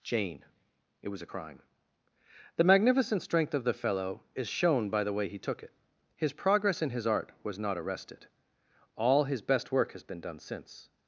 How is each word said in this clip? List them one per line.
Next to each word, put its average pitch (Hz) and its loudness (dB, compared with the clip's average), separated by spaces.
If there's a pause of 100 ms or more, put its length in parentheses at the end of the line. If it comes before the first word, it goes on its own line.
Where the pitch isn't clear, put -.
Jane 92 -4 (580)
it 101 -6
was 98 -8
a 87 -14
crime. 80 -10 (960)
The 170 4
magnificent 208 4
strength 160 0
of 127 -2
the 117 2
fellow 98 -2 (120)
is 127 -4
shown 131 2
by 104 0
the 101 -2
way 101 -2
he 98 -8
took - -6
it. - -16 (460)
His 151 -2
progress 196 0
in 151 0
his 117 -2
art 107 0 (100)
was 101 -6
not 101 -2
arrested. - -8 (680)
All 131 4
his 131 -2
best 127 0
work 131 2
has 92 -14
been 90 -8
done 82 -8
since. - -12 (180)